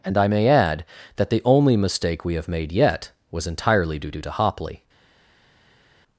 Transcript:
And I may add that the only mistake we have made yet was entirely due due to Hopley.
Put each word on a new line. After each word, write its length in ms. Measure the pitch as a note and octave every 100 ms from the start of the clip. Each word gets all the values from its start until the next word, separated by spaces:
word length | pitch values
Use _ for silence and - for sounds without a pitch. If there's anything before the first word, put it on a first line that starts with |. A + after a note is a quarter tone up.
And 140 | F#2+ G2
I 100 | G2+
may 200 | G#2 A2+
add 360 | C#3+ F2 D#2 - - - -
that 120 | G2+
the 120 | A2+
only 320 | B2 C#3 C#3+ A2+
mistake 480 | F#2+ - F2 E2
we 80 | F2
have 140 | E2 D#2
made 240 | E2 D#2+
yet 400 | F2 C3+ D#2+ - _ _
was 180 | E2 E2
entirely 520 | D#2+ - G#2+ E2 D2+
due 120 | D#2
due 120 | E2+
to 100 | D2
Hopley. 520 | D2 G#2+ - D#2 - _ _ _ _ _ _ _ _ _ _ _ _ _